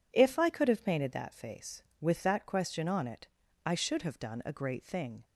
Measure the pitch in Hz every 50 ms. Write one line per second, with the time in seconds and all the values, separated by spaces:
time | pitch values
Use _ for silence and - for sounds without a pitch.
0 | _ _ - - 262 262 - - 339 339 - - 294 254 226 - - 202 170 151
1 | 139 127 - 127 127 - - - - 113 101 - - - - - _ _ _ _
2 | 151 165 170 - - 190 190 - - - - 190 180 - - - 160 170 196 190
3 | 131 120 113 - - _ _ _ _ _ _ _ _ 160 175 - - - 302 330
4 | - 165 - - - 110 110 120 - - 143 - 135 131 131 - - - - 180
5 | 151 120 110 110 - _ _